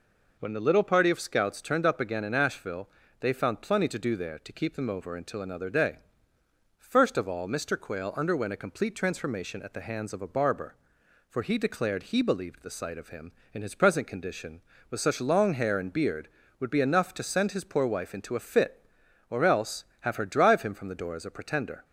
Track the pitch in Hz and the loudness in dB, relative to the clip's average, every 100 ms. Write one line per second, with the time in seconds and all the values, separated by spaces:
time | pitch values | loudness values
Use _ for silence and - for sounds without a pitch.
0 | _ _ _ _ 107 107 117 190 202 180 | _ _ _ _ -6 0 4 4 6 6
1 | 175 165 - 123 101 - - 156 165 - | 6 2 2 2 2 0 -2 2 2 2
2 | 110 110 104 127 139 - 95 87 101 _ | -2 -2 0 2 0 0 -8 -8 -10 _
3 | _ _ 123 131 131 107 - 208 160 113 | _ _ -2 2 0 -2 0 2 2 0
4 | 120 107 85 78 - - 160 - 123 95 | -2 0 -4 -8 -14 -6 -6 -4 -4 -4
5 | 87 87 85 107 95 87 95 135 127 - | -6 -10 -8 -8 -8 -6 -2 0 0 -2
6 | _ _ _ _ _ _ _ _ - 254 | _ _ _ _ _ _ _ _ 2 4
7 | 254 - 95 87 92 147 - 202 - 98 | 4 2 -2 -4 -2 -4 -2 -6 -4 -4
8 | 98 - 160 165 107 101 104 - 214 202 | -2 -2 -2 0 -2 -4 -10 -2 -4 0
9 | 185 185 156 104 90 101 98 101 107 110 | -4 -2 -4 -4 -6 -10 -10 -10 -6 -6
10 | 107 95 95 135 143 101 78 _ _ _ | -6 -8 -4 2 2 0 -6 _ _ _
11 | _ _ _ 127 113 226 220 - 110 98 | _ _ _ -4 -2 0 -2 0 -2 -2
12 | - 240 233 104 90 - 90 - 87 82 | 0 0 2 0 -4 -12 -14 -8 -8 -8
13 | - 82 82 _ _ 110 104 - 196 156 | -12 -14 -14 _ _ -10 -10 4 4 4
14 | 120 95 90 - 85 80 _ - _ 120 | -4 -6 -8 -8 -12 -14 _ -20 _ -2
15 | 151 - 127 180 208 131 113 98 92 156 | 0 0 2 4 4 2 0 0 0 0
16 | 131 78 - _ _ _ 123 147 135 175 | 0 -2 -10 _ _ _ 0 2 4 2
17 | 175 - - 185 202 196 - 147 131 98 | 2 -6 -2 0 0 -2 -2 0 2 0
18 | 90 101 - 120 - 233 - - _ _ | -4 -10 -6 -6 2 2 2 -4 _ _
19 | _ _ _ 120 180 120 110 - - _ | _ _ _ 2 4 4 0 -8 -12 _
20 | 120 113 101 127 196 220 110 98 95 90 | -4 -2 -2 4 6 6 0 -6 -8 -6
21 | 87 82 101 - - 151 110 80 _ | -6 -6 -10 -12 -4 -4 -4 -10 _